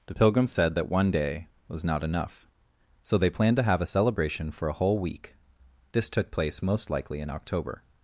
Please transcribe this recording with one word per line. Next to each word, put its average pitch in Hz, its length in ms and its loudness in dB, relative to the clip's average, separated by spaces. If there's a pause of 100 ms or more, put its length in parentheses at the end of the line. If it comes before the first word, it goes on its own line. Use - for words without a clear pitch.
The - 80 -10
Pilgrims 117 360 4
said 82 240 2
that 82 140 -2
one 95 220 4
day 76 360 -2 (200)
was 80 160 -8
not 80 200 -2
enough; 80 440 -6 (560)
so - 140 0
they 90 120 4
planned 113 280 2
to 131 60 0
have 95 180 2
a 85 60 0
celebration 82 640 0
for - 160 -6
a 76 60 -2
whole 98 260 0
week. - 360 -6 (560)
This 113 180 0
took - 220 -2
place 78 300 -2
most 98 280 -2
likely 73 300 -6
in 76 100 -6
October. - 540 -6 (200)